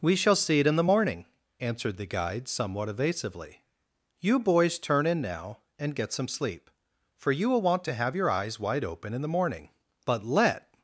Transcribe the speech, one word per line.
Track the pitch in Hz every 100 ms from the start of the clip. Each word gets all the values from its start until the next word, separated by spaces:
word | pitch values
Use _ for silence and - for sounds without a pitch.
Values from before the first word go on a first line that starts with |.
"We | 156
shall | 190 214
see | 196 - 151
it |
in | 143 156
the | 170
morning," | 208 190 110 - _ _ _
answered | 123 117 113 98
the | 98
guide | 98 87 107 131
somewhat | - 104 98 107
evasively. | 104 151 170 107 90 76 - _ _ _ _ _ _
"You | 185 262
boys | 208 170 170 170
turn | - 143 156
in | 170
now, | 107 85 90 107 _ _
and | 147
get | 135 107
some | - 131
sleep, | - 131 85 _ _ _ _ _ _
for | -
you | 139 233
will | 247
want | 180 180
to | 170
have | 117 120 165
your | 180
eyes | 95 107 110
wide | 104 139
open | 101 85 107
in | 123
the | 151
morning. | 170 175 85 71 _ _ _ -
But | 117
let | 110 160 226 - _ _